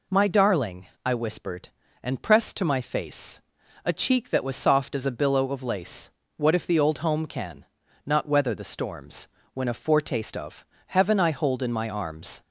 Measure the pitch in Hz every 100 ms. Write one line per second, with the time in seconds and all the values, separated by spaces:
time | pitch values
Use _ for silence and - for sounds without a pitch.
0 | _ 190 202 208 202 175 107 90 - _
1 | 127 123 113 - 98 90 - _ _ _
2 | 127 131 - 214 - - 170 131 - 110
3 | 82 - - - _ _ _ - - -
4 | - 254 - 156 135 131 170 135 135 139
5 | 131 120 143 135 135 135 127 104 87 -
6 | - _ _ - 151 165 - 165 147 151
7 | 165 156 156 131 90 69 - _ _ _
8 | - 151 - 143 131 101 101 - 117 82
9 | 71 - - _ _ - 127 117 - 151
10 | 147 123 107 98 78 - _ _ _ 185
11 | 185 208 170 143 143 127 123 117 110 104
12 | 85 78 90 - _